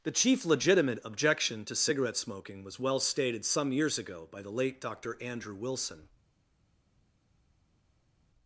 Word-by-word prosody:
The 155 - -4
chief 255 +6 +4
legitimate 155 - +4
objection 115 -1 +1
to - - -8
cigarette 135 -5 +2
smoking 95 0 -7
was 95 +3 -14
well 135 +1 0
stated 125 -4 0
some 145 -3 +1
years 145 -1 +1
ago 80 -7 -12
by 100 - -13
the 100 - -14
late 130 +4 -3
Doctor 115 0 -8
Andrew 120 -3 -8
Wilson. 120 -6 -6
125 Hz, 135 wpm, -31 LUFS, 105-140 Hz, -, chief